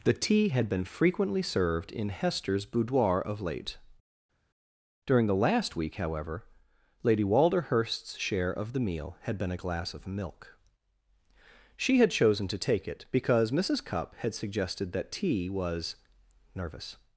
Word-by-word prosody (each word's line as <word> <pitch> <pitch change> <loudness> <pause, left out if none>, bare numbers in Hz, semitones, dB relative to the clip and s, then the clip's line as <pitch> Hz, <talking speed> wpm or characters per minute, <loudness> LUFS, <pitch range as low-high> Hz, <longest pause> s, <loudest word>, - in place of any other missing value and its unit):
The - - +5
tea 215 -1 +3
had 120 -4 +1
been 95 -2 -1
frequently 190 - +2
served 85 - 0
in 105 -3 -4
Hester's 100 - -1
boudoir 115 -4 +2
of 105 0 -5
late. 85 -5 -6 1.3
During 120 -5 +5
the 100 - +2
last 210 - +2
week, 80 -1 -4
however, 80 -6 -5 0.6
Lady 110 -3 +4
Walderhurst's 125 - +2
share 90 0 -1
of 105 +3 -6
the 135 - -3
meal 85 - -4
had - - -4
been 90 - -3
a 90 - -4
glass 90 0 -4
of - - -15
milk. 95 -4 -9 1.2
She 260 -1 +3
had 225 -2 +7
chosen 105 -2 +4
to - - -4
take - - 0
it - - -9
because 120 -3 +3
Missus 195 - +1
Cupp - - -5
had 115 -3 -3
suggested 100 -4 -4
that - - -4
tea 90 0 -1
was 85 -4 -4 0.6
"nervous." 85 -8 -9
105 Hz, 150 wpm, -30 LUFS, 90-130 Hz, 1.3 s, had